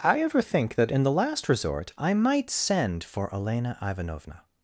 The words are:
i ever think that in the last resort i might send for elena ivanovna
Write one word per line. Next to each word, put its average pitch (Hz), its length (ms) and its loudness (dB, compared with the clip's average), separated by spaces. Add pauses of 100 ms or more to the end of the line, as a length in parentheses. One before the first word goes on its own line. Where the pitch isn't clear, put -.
i 220 180 4
ever 311 200 2
think 131 360 0
that 117 160 4
in 135 120 4
the 135 80 4
last 254 380 0
resort 80 480 0
i 170 160 0
might 262 360 0
send 101 540 0
for - 300 -6
elena 117 480 -2
ivanovna 90 640 -6 (200)